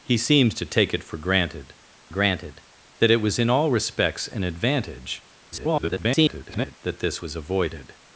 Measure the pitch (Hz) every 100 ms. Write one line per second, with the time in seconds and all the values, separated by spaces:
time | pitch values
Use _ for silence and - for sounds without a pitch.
0 | - 117 - 147 120 - - - 101 92
1 | - 80 82 95 85 - 67 - - -
2 | - 87 101 90 82 - - _ - -
3 | 113 113 107 98 117 127 156 117 - -
4 | 87 - - 104 90 85 117 143 - 69
5 | 64 - - - - - 156 156 - -
6 | 101 139 156 73 - 104 135 - 90 80
7 | 87 - 82 78 76 95 85 80 67 -
8 | -